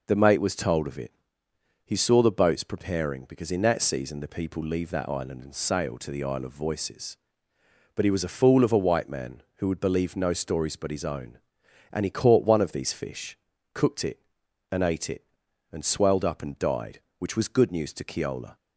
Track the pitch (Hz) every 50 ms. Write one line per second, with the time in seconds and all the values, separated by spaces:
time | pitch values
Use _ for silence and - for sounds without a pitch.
0 | _ - 104 101 107 107 104 71 95 95 - - - 101 85 80 73 69 64 65
1 | 60 - _ _ _ _ _ _ _ _ _ _ _ _ _ _ _ _ 104 95
2 | - - 120 120 120 113 92 - 92 85 76 - - - 104 - - - 90 82
3 | 80 73 69 65 65 _ 80 - 87 80 90 90 101 113 117 - - - - 67
4 | 67 67 76 73 73 78 - 87 85 80 - 80 80 80 82 85 87 82 87 78
5 | - - 71 69 65 65 65 64 67 69 67 - - - 95 92 82 67 60 62
6 | - - 71 71 69 67 67 67 64 64 67 71 76 80 78 76 - - - -
7 | - - - _ _ _ _ _ _ _ _ _ _ _ _ _ _ _ _ -
8 | 104 101 98 95 90 87 - - 131 131 131 131 123 107 113 104 92 90 85 80
9 | - - 71 67 64 62 62 57 _ _ _ _ 101 95 95 87 - 95 92 92
10 | 92 87 - 95 92 87 85 - - - 95 82 80 78 - - 80 73 76 71
11 | 80 78 71 69 64 58 60 - _ _ _ _ _ _ _ _ _ _ - 104
12 | 104 92 - - - 123 117 101 - 104 110 107 101 80 - 67 65 - - -
13 | - - - - - - - _ _ _ _ _ _ _ _ - - - - -
14 | - 76 - _ _ _ _ _ _ _ _ _ _ _ 92 92 92 85 82 78
15 | - - - - _ _ _ _ _ _ _ _ _ _ - 80 - - - -
16 | 104 98 98 95 90 87 78 - - 73 69 _ 87 80 65 60 57 53 - -
17 | _ _ _ _ 90 - - 117 110 - _ 131 123 90 87 82 76 69 - -
18 | - - - 85 76 69 65 64 58 50 - _ _ _ _